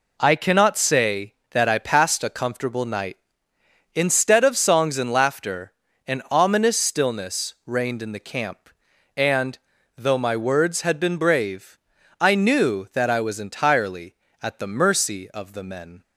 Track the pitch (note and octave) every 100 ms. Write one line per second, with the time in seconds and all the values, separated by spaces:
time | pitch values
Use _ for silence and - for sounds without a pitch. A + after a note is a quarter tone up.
0 | _ _ C#3 D#3 - F#3 G#3 - - C#3
1 | A2 G2+ G2+ _ _ A#2+ A#2 A2 - D3
2 | D#3+ - A#2 - B2 A#2 C3 B2 A#2+ G#2
3 | F#2+ - _ _ _ _ _ _ _ -
4 | F3 - - A3 C4+ B3 - E3 D#3+ C3+
5 | B2 B2 C#3 - G#2 F#2 F#2 _ _ _
6 | - C3 - D3 F#3 G#3 A3+ A3 - -
7 | C3 A2 F#2 - - _ - B2 B2 A#2+
8 | A2 G#2 - C3 G#2+ - _ _ _ _
9 | _ - C#3 C3+ C3 B2+ _ _ _ -
10 | B2+ C3 A#2+ A2+ A#2 C#3 E3+ E3+ F3 D#3
11 | F3 F3 E3 D3+ G#2 F#2+ - _ _ _
12 | _ _ F3+ G3+ G3+ C#4+ D#3+ G2 F#2+ C3
13 | A#2+ A#2 A2 G#2 G2+ - D3 C#3 G2+ F2+
14 | F2 _ _ _ A#2 _ G2+ A2 F#3 F#3+
15 | - G2+ F#2 G#2+ G2 G2+ F#2+ F#2 E2+ F2
16 | _